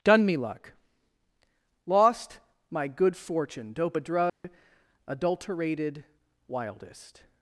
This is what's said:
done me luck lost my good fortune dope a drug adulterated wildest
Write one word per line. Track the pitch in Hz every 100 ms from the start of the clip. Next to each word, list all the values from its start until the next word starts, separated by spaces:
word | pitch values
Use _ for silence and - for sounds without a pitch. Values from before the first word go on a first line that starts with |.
done | - 214
me | 202 160
luck | 113 98 - _ _ _ _ _ _ _ _ _ _ _ -
lost | 196 220 233 - - _ _ _
my | 165 143
good | 135 185 175
fortune | - 165 143 - 110
dope | 113 165
a | 160
drug | 143 170 175 _ 180 _ _ _ _ _ -
adulterated | 135 175 180 - 175 160 156 151 147 - _ _ _ -
wildest | 123 113 98 90 - - _ _ _